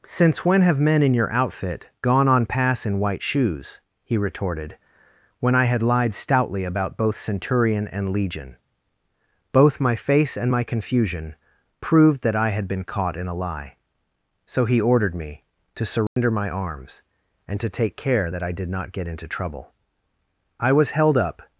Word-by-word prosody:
"Since 170 Hz, -3 st, +3 dB
when 185 Hz, +2 st, +4 dB
have 175 Hz, -6 st, +4 dB
men 155 Hz, 0 st, +4 dB
in 135 Hz, -2 st, +4 dB
your 115 Hz, -2 st, +1 dB
outfit 115 Hz, -8 st, -3 dB
gone 130 Hz, +2 st, +3 dB
on 130 Hz, -2 st, +4 dB
pass 130 Hz, +1 st, 0 dB
in 100 Hz, -1 st, -1 dB
white 100 Hz, -2 st, -2 dB
shoes?" 105 Hz, -, -2 dB, 0.2 s
he 115 Hz, -, -2 dB
retorted, 90 Hz, -6 st, -5 dB, 0.6 s
when 125 Hz, 0 st, +2 dB
I 130 Hz, 0 st, +4 dB
had 120 Hz, -2 st, 0 dB
lied 120 Hz, -2 st, +2 dB
stoutly 125 Hz, -8 st, 0 dB
about 95 Hz, +1 st, -4 dB
both 110 Hz, -1 st, -1 dB
centurion 110 Hz, +1 st, 0 dB
and 100 Hz, 0 st, -5 dB
legion. 85 Hz, -10 st, -5 dB, 0.9 s
Both 140 Hz, +2 st, +6 dB
my 125 Hz, -4 st, +2 dB
face 140 Hz, +5 st, +2 dB
and 125 Hz, +1 st, 0 dB
my 120 Hz, -1 st, +1 dB
confusion 105 Hz, -9 st, -3 dB, 0.4 s
proved 155 Hz, -4 st, +5 dB
that 115 Hz, -2 st, 0 dB
I 110 Hz, +1 st, +1 dB
had 100 Hz, -2 st, -3 dB
been 95 Hz, -1 st, -5 dB
caught 90 Hz, -2 st, -4 dB
in 90 Hz, 0 st, -6 dB
a 90 Hz, -, -6 dB
lie, 80 Hz, -7 st, -7 dB, 0.7 s
so 125 Hz, -, 0 dB
he 120 Hz, 0 st, +2 dB
ordered 110 Hz, -5 st, +2 dB
me 75 Hz, -2 st, -10 dB, 0.3 s
to 115 Hz, -, -3 dB
surrender 115 Hz, +3 st, +1 dB
my 100 Hz, -2 st, -2 dB
arms 80 Hz, -9 st, -8 dB, 0.5 s
and 100 Hz, +1 st, -5 dB
to 115 Hz, -, -2 dB
take 110 Hz, +1 st, -2 dB
care 120 Hz, -, 0 dB
that 90 Hz, 0 st, -7 dB
I 90 Hz, 0 st, -3 dB
did 90 Hz, 0 st, -7 dB
not 95 Hz, 0 st, -6 dB
get 90 Hz, -3 st, -7 dB
into 80 Hz, -1 st, -10 dB
trouble. -, -, -8 dB, 0.9 s
I 120 Hz, +3 st, +3 dB
was 150 Hz, +1 st, +4 dB
held 155 Hz, -1 st, +3 dB
up 95 Hz, -, -1 dB
110 Hz, 175 wpm, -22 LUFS, 95-125 Hz, 0.9 s, Both